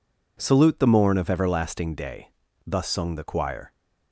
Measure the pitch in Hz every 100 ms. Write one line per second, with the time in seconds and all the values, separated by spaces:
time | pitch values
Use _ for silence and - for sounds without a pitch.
0 | _ _ _ _ - 135 156 147 127 110
1 | 101 95 85 90 92 85 80 - 82 76
2 | 69 53 - _ _ _ - 95 - -
3 | 85 78 - 87 71 60 - _ _ _
4 | _